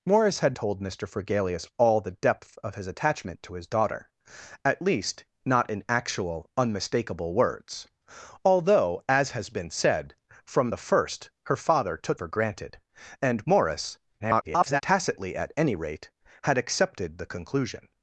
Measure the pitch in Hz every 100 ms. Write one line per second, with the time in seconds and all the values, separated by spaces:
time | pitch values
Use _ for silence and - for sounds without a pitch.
0 | - 208 214 - 147 127 107 98 98 -
1 | 98 107 92 104 95 85 - - 120 110
2 | 101 92 127 110 - - 107 98 92 -
3 | 151 151 92 80 - 90 87 113 107 -
4 | - _ _ - - - 139 - 185 139
5 | - - _ _ - 127 113 104 - 120
6 | 123 - 90 82 - - 120 104 - 120
7 | 113 85 85 92 104 - - - - _
8 | _ - - - 190 185 170 202 90 87
9 | - 135 135 120 98 104 85 - 160 87
10 | 71 - _ - - - 123 - - 185
11 | 85 - - _ - 135 - 156 98 82
12 | - - 85 107 110 92 - - _ _
13 | - - 135 120 147 196 90 73 - -
14 | _ _ 107 110 - - - 139 - 190
15 | - - 92 71 82 - 156 90 78 76
16 | - _ _ - - 127 - - 185 -
17 | 87 85 85 - - 139 117 - _ _